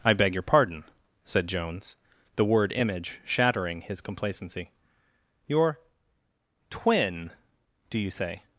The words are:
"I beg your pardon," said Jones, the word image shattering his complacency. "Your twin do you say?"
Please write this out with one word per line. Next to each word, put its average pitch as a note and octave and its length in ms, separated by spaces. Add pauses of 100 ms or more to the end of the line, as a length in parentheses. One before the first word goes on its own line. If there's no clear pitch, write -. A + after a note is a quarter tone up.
"I A2+ 100
beg G2 200
your F2+ 100
pardon," F2+ 400 (420)
said F#2 220
Jones, E2+ 480 (400)
the A2 100
word G#2 280
image G2 500
shattering A2+ 580
his - 200
complacency. F#2+ 720 (760)
"Your D#3 320 (920)
twin F#2+ 600 (580)
do A2+ 100
you G2 100
say?" F2 340 (160)